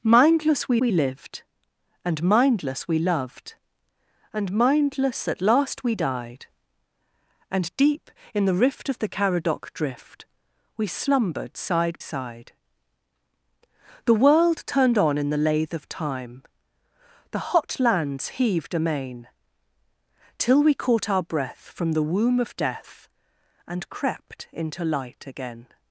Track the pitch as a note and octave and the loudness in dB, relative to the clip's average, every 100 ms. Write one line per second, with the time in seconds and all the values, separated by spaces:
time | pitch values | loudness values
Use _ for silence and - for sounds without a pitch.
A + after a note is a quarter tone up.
0 | A3 A#3 D4+ E4 D4+ D4 - A#3 A#3+ F3+ | 6 6 6 4 2 0 0 0 2 2
1 | C3+ C3 - - _ _ _ _ _ _ | 0 -4 -16 -18 _ _ _ _ _ _
2 | F3 D#3 F3 G#3+ C4+ A3+ C#3 C#3 - D#3+ | -4 0 2 4 4 2 -2 -6 -2 0
3 | F3 D#3+ B2+ - - - _ _ _ _ | 2 0 -4 -10 -20 -20 _ _ _ _
4 | _ _ _ G#3+ G3 G#3 B3 D4+ C#4+ - | _ _ _ -6 -4 2 2 4 2 0
5 | C4 - - - F#3+ B3 C#4 - B3 A3 | -2 -2 -6 -2 2 2 0 -4 -4 -2
6 | D3 B2+ A#2+ B2 - _ _ _ _ _ | -2 -4 -8 -14 -20 _ _ _ _ _
7 | _ _ _ _ _ F#3+ F3+ - C#4+ D4 | _ _ _ _ _ -4 -4 2 2 2
8 | - _ - G#3 G3 F3+ C4 - - B3+ | -8 _ -6 0 2 4 2 0 -6 -4
9 | G3+ - G3+ F3 E3 - - - D3 B2 | -6 -2 0 0 -2 -4 -6 -6 -6 -6
10 | - - - _ _ _ _ - G#3+ - | -18 -20 -20 _ _ _ _ -6 -6 -4
11 | - C#4 G3+ C#3+ A#2+ - - E3+ E3+ E3+ | 0 2 2 -2 -8 -10 -2 0 0 -4
12 | - C#3+ B2 A#2 - _ _ _ _ _ | -8 -6 -6 -12 -20 _ _ _ _ _
13 | _ _ _ _ _ _ _ _ - - | _ _ _ _ _ _ _ _ -20 -4
14 | - A3 C4+ D#4 E4+ D#4+ - C#4 C4 A3 | 2 6 6 6 4 0 -2 2 2 4
15 | D#3+ C#3+ C#3+ D3 D#3 D3+ D#3+ D#3+ _ - | 2 0 0 0 2 0 -2 -6 _ -8
16 | D#3 C3 B2 B2+ _ _ _ _ _ _ | -6 -6 -10 -16 _ _ _ _ _ _
17 | _ _ _ F#3+ - E4+ - - B3+ F#3 | _ _ _ -8 0 0 0 0 2 2
18 | D3 C3+ - - A#3+ F3 - E3+ E3 D3 | -2 -6 -10 -2 0 0 -2 -2 -2 -2
19 | C3 B2 A#2+ _ _ _ _ _ _ _ | -6 -12 -16 _ _ _ _ _ _ _
20 | _ _ _ _ - C#4 D4 C#4 - A#3 | _ _ _ _ 2 4 4 2 0 0
21 | - F#3+ F3 D#3 B2+ - - - E3 D#3 | 0 -2 -2 -4 -4 -8 -20 -4 0 0
22 | D3+ F#3 A#3 B3 A#3 - C#3+ A#2+ - - | 0 0 0 0 -2 -4 -4 -4 -16 -20
23 | _ _ _ _ _ _ - F3+ - - | _ _ _ _ _ _ -10 -8 -8 -4
24 | C4+ - _ - - - D#3+ D#3+ E3 D3 | -4 -4 _ -20 -14 -6 -6 -4 -4 -4
25 | B2 - - C3 B2+ A#2 A#2 _ _ | -6 -12 -14 -10 -10 -10 -18 _ _